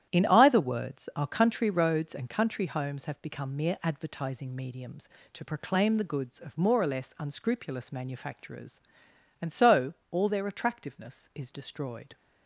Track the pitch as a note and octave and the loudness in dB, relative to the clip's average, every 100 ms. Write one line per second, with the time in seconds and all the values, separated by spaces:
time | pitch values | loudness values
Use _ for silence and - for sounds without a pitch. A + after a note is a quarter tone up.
0 | _ F3 F#3+ F#3+ C#4 A#3+ B2+ A#2+ A#2+ - | _ 2 6 8 8 6 2 -4 -6 -10
1 | - - D3 - A3+ - A3 F3 E3 D#3+ | -10 -4 -4 4 2 4 0 4 2 2
2 | D#3 - B2+ - A3+ - F3+ D#3 C#3+ C#3+ | -2 -6 -6 -2 -2 0 -2 -2 -2 -4
3 | - C#3+ D3+ - C3+ C#3 D#3+ G3+ E3+ D3 | -8 -8 -10 -8 -6 -2 -2 0 -4 -4
4 | D#3+ - C3+ C3 C3 B2+ C3 B2+ B2+ C#3 | -10 -6 -6 -6 -8 -8 -8 -10 -12 -14
5 | - - - - - D3+ - F#3+ G#3+ A3 | -18 -20 -20 -18 -8 -8 0 2 4 2
6 | F#3 C#3+ B2+ - - - F#3+ A#3+ E3 C3 | 0 -2 -4 -10 -10 0 2 4 2 -2
7 | - - D3 - - A#3+ - C3 - C3 | -6 -10 -8 -4 -2 -2 -4 -8 -6 -8
8 | B2+ B2+ C#3+ - - A#2+ A#2+ - _ _ | -8 -8 -10 -12 -14 -14 -14 -18 _ _
9 | _ _ _ _ E3+ - A#3+ E3 B2+ - | _ _ _ _ -8 6 8 8 4 -8
10 | _ F3 G3+ G3+ G3+ - A#3+ A#3 D3 - | _ -2 0 0 -4 -2 -4 -4 -14 -12
11 | - - - - B2+ C#3+ - - C3+ A2+ | -16 -16 -16 -12 -10 -10 -12 -8 -8 -8
12 | B2+ - _ _ | -16 -20 _ _